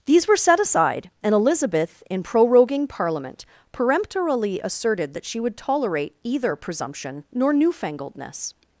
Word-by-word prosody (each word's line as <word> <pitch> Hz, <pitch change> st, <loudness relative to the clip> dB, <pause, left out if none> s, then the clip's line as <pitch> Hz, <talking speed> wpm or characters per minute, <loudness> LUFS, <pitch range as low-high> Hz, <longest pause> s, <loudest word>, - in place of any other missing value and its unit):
These 335 Hz, +5 st, +5 dB
were 425 Hz, -, +6 dB
set 350 Hz, -4 st, +6 dB
aside, 295 Hz, -, +2 dB
and 210 Hz, 0 st, +1 dB
Elizabeth, 210 Hz, -, +1 dB
in 185 Hz, 0 st, -4 dB
proroguing 250 Hz, +6 st, +4 dB
Parliament, 160 Hz, -8 st, -6 dB, 0.3 s
peremptorily 270 Hz, -, -1 dB
asserted 215 Hz, -9 st, 0 dB
that -, -, -11 dB
she 230 Hz, -, -6 dB
would 235 Hz, -2 st, -4 dB
tolerate 220 Hz, -, -3 dB
either 245 Hz, -, -2 dB
presumption 145 Hz, -3 st, -8 dB
nor 265 Hz, +4 st, +1 dB
newfangledness". 285 Hz, -, -3 dB
235 Hz, 130 wpm, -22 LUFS, -, 0.3 s, were